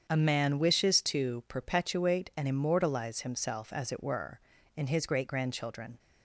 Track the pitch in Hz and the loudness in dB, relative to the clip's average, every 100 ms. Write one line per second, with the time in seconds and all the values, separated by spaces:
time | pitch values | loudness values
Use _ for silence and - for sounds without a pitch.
0 | _ 160 156 147 143 143 165 175 196 190 | _ 2 4 4 2 4 4 4 4 2
1 | - 147 127 120 - 131 - 175 - 185 | 2 0 0 -2 -6 -8 0 0 0 0
2 | 180 180 - - 135 135 147 175 175 131 | 2 2 -2 -4 0 0 2 2 2 0
3 | 113 - 131 123 - 113 110 - 123 127 | -4 -6 -6 -4 -4 -6 -6 -6 -4 -6
4 | 139 123 71 - _ _ _ - 135 160 | -4 -4 -6 -12 _ _ _ -6 -2 0
5 | - 139 131 135 127 - 120 113 113 117 | 0 -2 0 -2 -4 -4 -8 -10 -14 -16
6 | _ _ | _ _